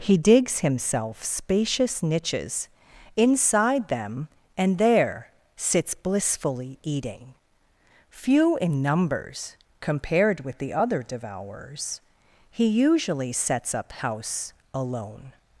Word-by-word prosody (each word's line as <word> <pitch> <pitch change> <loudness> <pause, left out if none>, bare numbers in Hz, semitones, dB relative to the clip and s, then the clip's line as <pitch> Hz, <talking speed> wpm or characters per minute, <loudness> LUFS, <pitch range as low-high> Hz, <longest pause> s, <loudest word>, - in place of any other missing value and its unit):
He 195 -2 +5
digs 235 +9 +6
himself 125 -6 -2
spacious 220 +6 0
niches 165 -1 -2 0.5
inside 240 0 +4
them 120 +7 -6 0.3
and 190 -1 +1
there 225 +1 +3 0.3
sits - - +1
blissfully 140 -9 -2
eating. 130 -4 -7 0.7
Few 310 +5 +3
in 160 - -1
numbers, 150 +3 -2 0.3
compared 165 +4 +1
with 130 -2 -10
the 135 -2 -7
other 230 - 0
devourers, 110 +3 -9 0.5
he 235 - 0
usually 220 - +2
sets 120 - -1
up - - -7
house 110 0 -5 0.2
alone. 125 -1 -8
155 Hz, 100 wpm, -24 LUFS, -, 0.7 s, digs